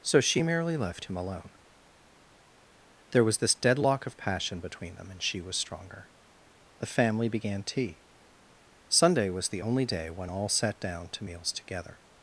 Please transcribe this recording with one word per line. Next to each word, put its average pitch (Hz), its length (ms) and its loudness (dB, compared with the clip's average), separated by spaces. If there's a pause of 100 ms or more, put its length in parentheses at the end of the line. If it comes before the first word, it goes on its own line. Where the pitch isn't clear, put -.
So - 180 6
she - 240 4
merely 165 340 0
left 95 280 -2
him 95 100 -6
alone. 90 360 -6 (1600)
There 123 120 8
was 110 140 4
this - 180 2
deadlock 127 500 4
of - 120 -8
passion 92 420 -2
between 87 360 -10
them, 92 160 -14
and 92 100 -12
she - 200 -4
was 90 160 -6
stronger. - 540 -8 (640)
The - 80 -6
family 113 440 2
began 104 340 -4
tea. 104 400 -4 (840)
Sunday 156 420 6
was 90 200 -4
the 95 120 -4
only 120 260 2
day 82 240 -2
when 90 220 -8
all 98 200 -2
sat - 300 0
down 87 300 -6
to - 160 -10
meals 87 300 -6
together. - 480 -10 (240)